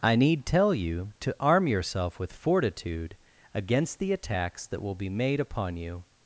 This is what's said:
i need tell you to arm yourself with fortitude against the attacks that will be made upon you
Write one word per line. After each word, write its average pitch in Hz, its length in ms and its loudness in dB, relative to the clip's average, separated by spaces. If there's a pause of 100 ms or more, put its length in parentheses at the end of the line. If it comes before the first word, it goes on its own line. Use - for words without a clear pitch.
i 113 120 6
need 139 300 4
tell 190 280 4
you 87 360 -2 (100)
to - 200 -4
arm 170 280 4
yourself 92 520 0
with 92 140 -6
fortitude 92 800 -2 (380)
against 117 460 0
the 196 120 -2
attacks 92 560 -4
that - 140 -8
will 98 140 -4
be 95 140 -6
made 127 300 0
upon 95 380 -4
you 85 260 -8 (220)